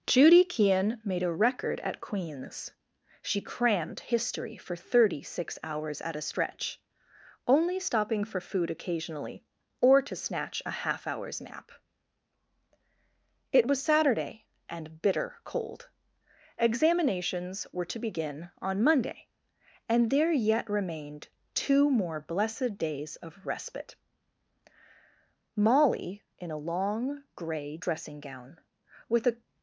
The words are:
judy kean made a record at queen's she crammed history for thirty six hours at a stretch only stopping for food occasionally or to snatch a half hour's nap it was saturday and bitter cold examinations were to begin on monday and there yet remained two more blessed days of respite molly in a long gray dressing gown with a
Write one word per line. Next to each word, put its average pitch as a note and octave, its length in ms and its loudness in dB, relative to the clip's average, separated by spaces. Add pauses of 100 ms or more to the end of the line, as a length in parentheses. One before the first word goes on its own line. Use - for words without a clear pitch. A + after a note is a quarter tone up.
judy D#4+ 360 8
kean G3+ 640 2
made F#3 180 0
a F3 80 0
record E3 500 0
at - 200 -6
queen's D#3+ 720 -8 (500)
she - 180 -4
crammed F#3+ 600 -2
history - 560 -4
for - 180 -6
thirty G3 460 2
six - 420 -8
hours D3+ 380 -6
at E3 140 -6
a D3+ 60 -6
stretch - 600 -6 (680)
only E4+ 320 4
stopping G#3+ 440 0
for F#3+ 180 -4
food F3 280 -2
occasionally D#3+ 760 -6 (360)
or C4 220 8
to C4 140 -8
snatch - 500 -6
a - 60 -4
half D#3 360 -4
hour's A#2+ 340 -6
nap - 300 -14 (1800)
it - 160 6
was C#4 140 2
saturday C4+ 640 2 (240)
and D#3+ 320 -8
bitter D#3+ 420 0
cold - 460 -6 (680)
examinations A#3 1160 0
were F3 120 -2
to E3+ 140 -8
begin D#3+ 500 -4 (120)
on F#3+ 220 0
monday C4+ 440 2 (640)
and A#3 200 4
there D4+ 220 4
yet A3 380 2
remained D#3+ 600 -4 (260)
two C#4+ 340 4
more F3+ 300 0
blessed G#3 580 -2
days D#3 400 -4
of F3 280 -14
respite - 500 -8 (1600)
molly G#3 680 2 (160)
in E3+ 140 -6
a D#3 60 -4
long G#3 680 -4 (120)
gray D#3 420 -6
dressing D#3 460 -6
gown C3+ 360 -14 (520)
with A3+ 180 2
a A3+ 100 2 (260)